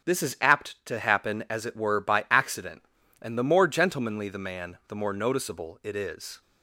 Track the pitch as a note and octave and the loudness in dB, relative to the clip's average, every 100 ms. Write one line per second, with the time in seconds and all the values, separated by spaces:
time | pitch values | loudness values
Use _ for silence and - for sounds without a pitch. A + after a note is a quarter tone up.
0 | - F3+ D3 - C3 D3 - - - A2+ | -2 -2 -2 2 4 4 2 -18 -8 -4
1 | A2 G2+ G#2+ G#2+ A2 A2+ A2+ A2 G#2+ G#2 | 2 2 2 -4 -4 -6 -6 -4 0 0
2 | G2+ G#2 - B2 - - F2+ D#2+ _ _ | 2 0 6 4 4 -10 -10 -16 _ _
3 | _ _ A2+ A#2 C3 F3 F3+ D#3 F3+ C#3+ | _ _ -6 -2 4 4 4 2 0 0
4 | A#2 G#2+ G2+ G2 F#2+ F#2 F2 F2+ _ G#2 | -4 -4 -6 -6 -8 -8 -10 -12 _ -4
5 | G#2 G2 A2+ C3 - E2+ E2 G2+ G#2+ G2+ | -4 -2 -2 -2 -4 -10 -10 -10 -8 -6
6 | F#2+ D#2 - - _ _ | -6 -8 -14 -16 _ _